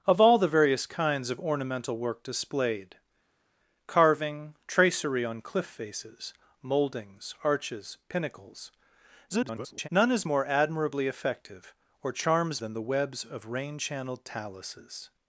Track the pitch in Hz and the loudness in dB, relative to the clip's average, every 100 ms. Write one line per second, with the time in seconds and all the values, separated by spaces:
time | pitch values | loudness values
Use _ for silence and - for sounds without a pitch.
0 | - 185 220 233 175 156 147 131 - - | 4 8 8 8 4 6 4 4 -2 -2
1 | 156 143 123 127 170 147 131 127 117 113 | 0 0 -4 -4 -2 -2 -2 -4 -4 -4
2 | 120 113 - 120 - 143 123 107 92 - | -4 -6 -6 -6 -4 -2 0 -2 -8 -20
3 | _ _ _ _ _ _ _ _ - 175 | _ _ _ _ _ _ _ _ 0 6
4 | 160 147 151 147 151 - - - 180 - | 6 6 -2 -8 -14 -18 -2 4 4 4
5 | 151 127 120 113 - - - - 107 - | -2 0 -2 -4 -4 -6 -6 -10 -10 -10
6 | 113 - - - _ _ 131 143 143 127 | -14 -14 -16 -16 _ _ -2 0 0 -2
7 | 104 98 - - 151 143 - 113 98 - | -12 -16 -16 -4 0 0 -4 -10 -12 -18
8 | _ 180 156 - 98 - - _ _ _ | _ -6 -6 -10 -20 -18 -18 _ _ _
9 | _ - _ 196 247 107 131 - 151 180 | _ -20 _ -4 -2 -6 -10 -10 0 2
10 | 233 240 170 143 135 143 151 160 151 139 | 4 2 2 0 2 2 2 2 -2 0
11 | 135 - 139 117 - 92 - _ _ _ | -2 -2 -4 -4 -12 -18 -20 _ _ _
12 | 135 127 165 165 170 143 110 110 110 135 | -6 -2 2 2 0 -4 -6 -6 -2 -2
13 | 143 131 - 139 110 123 143 147 - 139 | -2 -6 -10 -10 -6 -6 -6 -8 -8 -6
14 | 131 127 - 113 107 95 - - 78 - | -8 -10 -10 -10 -10 -12 -14 -14 -16 -16
15 | - _ | -16 _